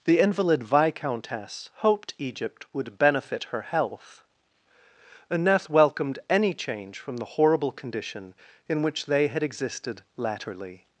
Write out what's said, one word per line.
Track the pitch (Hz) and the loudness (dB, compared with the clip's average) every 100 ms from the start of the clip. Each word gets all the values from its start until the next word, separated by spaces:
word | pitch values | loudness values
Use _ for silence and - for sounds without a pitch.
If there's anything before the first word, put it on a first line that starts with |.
The | - 160 | 4 4
invalid | 196 202 180 147 | 4 2 2 2
viscountess | 110 143 160 156 147 117 - 117 101 - - | 4 4 4 0 -6 -6 -6 -10 -8 -16 -18
hoped | - 220 208 - - | 0 2 2 -4 -8
Egypt | 139 - 113 _ - | -10 -6 -10 _ -10
would | 139 117 101 | -8 -8 4
benefit | 147 139 - 113 | 4 4 -4 -8
her | - 117 | -6 -8
health. | - 165 117 98 - - _ _ _ _ _ _ _ _ - - _ | -4 -2 -2 -6 -18 -20 _ _ _ _ _ _ _ _ -20 -20 _
Aneth | 170 175 196 - | 0 2 2 4
welcomed | 156 151 - 147 123 - | 6 6 4 -4 -4 0
any | 190 208 | 2 2
change | 156 - 110 95 - | -2 -6 -8 -8 -12
from | - 120 | -10 -8
the | 107 - | -6 4
horrible | 156 160 139 | 4 4 0
condition | - 127 110 - 104 95 _ - _ - | -6 -8 -8 -8 -12 -14 _ -20 _ -6
in | 156 | -2
which | 156 151 | -2 -4
they | - 143 147 | -2 0 2
had | 143 | 0
existed | 151 - 127 - - 104 _ - | -4 -4 -6 -6 -10 -10 _ -6
latterly. | 117 107 - 92 95 95 _ _ | -6 -6 -10 -10 -12 -14 _ _